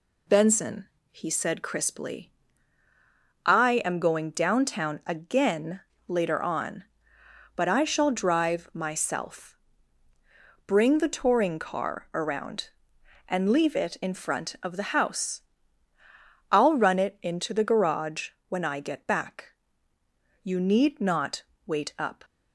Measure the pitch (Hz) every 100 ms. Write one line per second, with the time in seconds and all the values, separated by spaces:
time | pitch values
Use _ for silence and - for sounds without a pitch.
0 | _ _ _ 202 214 214 117 113 - _
1 | _ - 160 - 170 165 - 160 - -
2 | 147 - - _ _ _ _ _ _ _
3 | _ _ _ _ - 196 247 240 180 175
4 | 170 160 160 151 170 233 269 - 156 151
5 | - 165 170 254 277 165 160 185 _ _
6 | - 175 165 156 175 160 - - - _
7 | _ _ - - - - 175 220 302 -
8 | 294 240 185 170 165 170 - 165 156 156
9 | - - - - - _ _ _ _ _
10 | _ _ _ _ - _ - 202 240 302
11 | 320 - 254 240 190 160 - - - -
12 | - 160 156 139 - 202 - _ _ _
13 | _ - - 185 190 269 320 - 170 -
14 | 190 185 - 147 160 - 180 180 202 302
15 | - - - - _ _ _ _ _ _
16 | - - - _ _ 196 277 294 202 185
17 | 196 - 180 175 - 208 214 226 175 156
18 | 156 156 - _ _ 185 160 143 143 143
19 | - 185 143 - - _ _ _ _ _
20 | _ _ _ _ 190 180 185 214 294 -
21 | 190 165 139 - _ _ - 151 - -
22 | 151 - - _ _